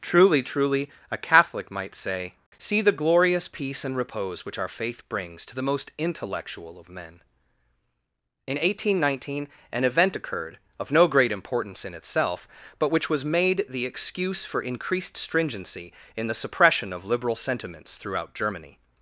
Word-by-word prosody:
Truly 175 -5 +7
truly, 140 +1 0 0.2
a - - -2
Catholic - - +5
might - - -7
say, 90 -1 -5 0.2
"See 210 +1 +1
the 205 -1 +6
glorious 175 +2 +4
peace 140 -1 -6
and 130 -1 -4
repose 100 -7 -5
which - - -8
our - - -2
faith 115 +1 -7
brings 85 -3 -6
to - - -15
the 130 - -4
most 140 +1 -2
intellectual 150 - -6
of 85 - -22
men!" 85 -1 -14 1.2
In 135 - -3
eighteen 195 +5 +2
nineteen 145 -1 -1 0.2
an 120 +2 -1
event 170 +10 +4
occurred, 470 -2 -7 0.2
of - - -8
no 170 +3 +8
great 135 -6 +5
importance 100 -3 -4
in - - -9
itself, - - -2 0.3
but - - +1
which 160 0 +2
was 150 -2 0
made 185 +5 +2
the 130 -1 -3
excuse 185 +8 -3
for - - -3
increased 185 +9 -4
stringency 105 - -3 0.2
in 110 +1 -3
the 110 - -2
suppression 135 - +4
of 90 +2 -10
liberal 120 +1 0
sentiments 110 -10 -5
throughout - - -6
Germany. 85 -9 -4
135 Hz, 160 wpm, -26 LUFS, 110-170 Hz, 1.2 s, no